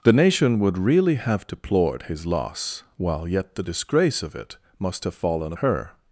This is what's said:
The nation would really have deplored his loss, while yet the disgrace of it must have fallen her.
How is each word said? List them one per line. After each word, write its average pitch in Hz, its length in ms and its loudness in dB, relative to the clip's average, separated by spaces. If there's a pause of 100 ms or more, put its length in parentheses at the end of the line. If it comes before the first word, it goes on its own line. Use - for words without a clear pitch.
The 113 100 8
nation 120 460 4
would 98 200 0
really 160 360 2
have 113 300 -4
deplored 85 580 -2
his 78 220 -8
loss, 80 560 -4 (160)
while 82 300 -2
yet 92 260 -2
the - 80 -6
disgrace 131 640 0
of 76 100 -10
it - 240 -14 (220)
must 92 240 -4
have 90 100 -2
fallen 82 400 -2
her. 85 380 -2 (200)